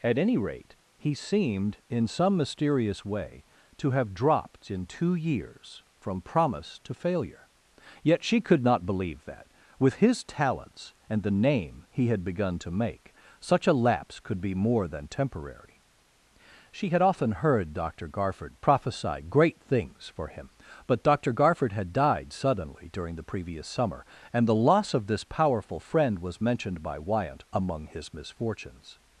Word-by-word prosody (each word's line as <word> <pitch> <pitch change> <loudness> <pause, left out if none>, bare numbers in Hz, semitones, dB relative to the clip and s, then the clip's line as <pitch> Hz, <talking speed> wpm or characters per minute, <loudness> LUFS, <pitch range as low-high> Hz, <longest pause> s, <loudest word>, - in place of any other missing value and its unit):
At 120 0 +2
any 240 +5 +3
rate - - -6 0.2
he 150 - -2
seemed, 105 - -1
in 115 -1 +1
some 185 - +2
mysterious 140 - 0
way, 100 -1 -7 0.3
to 145 - 0
have 130 -6 0
dropped 95 - 0
in 90 -2 -5
two 170 - -1
years 160 - -5 0.2
from 95 -1 -6
promise 165 - 0
to 135 - -9
failure; 175 +2 -4 0.5
yet 165 +3 +4
she 235 0 +3
could 180 -9 +4
not 120 -7 +4
believe 95 -5 -4
that, - - -15 0.3
with 135 0 +4
his 220 +3 +4
talents, - - -3
and 110 -1 -1
the 105 - -1
name 100 - +1
he 125 - +1
had 110 -6 0
begun 95 -1 -2
to 85 - -10
make, 110 +5 -4 0.3
such 180 +1 +2
a 175 - +8
lapse 120 -4 +1
could 100 -6 -6
be 95 -1 -3
more 110 0 +2
than 75 -2 -10
temporary. 90 - -7 0.9
She 205 - -4
had 175 +1 +3
often 185 - +4
heard 110 - +1
Doctor 80 +1 -6
Garford 95 +4 -5
prophesy 70 - +1
great 145 - +4
things - - -3
for - - -8
him; - - -16 0.4
but - - +2
Doctor 145 -1 +4
Garford 145 -2 +4
had 95 -5 -5
died 70 +1 +2
suddenly 130 - -2
during 85 -2 -7
the 80 - -11
previous 85 -3 -8
summer, - - -3 0.3
and 120 -1 +4
the 115 - +5
loss 185 - +5
of 125 -7 0
this 105 0 -2
powerful 140 - 0
friend 140 - +1
was 90 +2 -9
mentioned 110 -7 -1
by 70 - -7
Wyant 100 +3 -3
among 85 -5 -2
his - - -12
misfortunes. 110 -3 -9
110 Hz, 160 wpm, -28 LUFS, 95-145 Hz, 0.9 s, a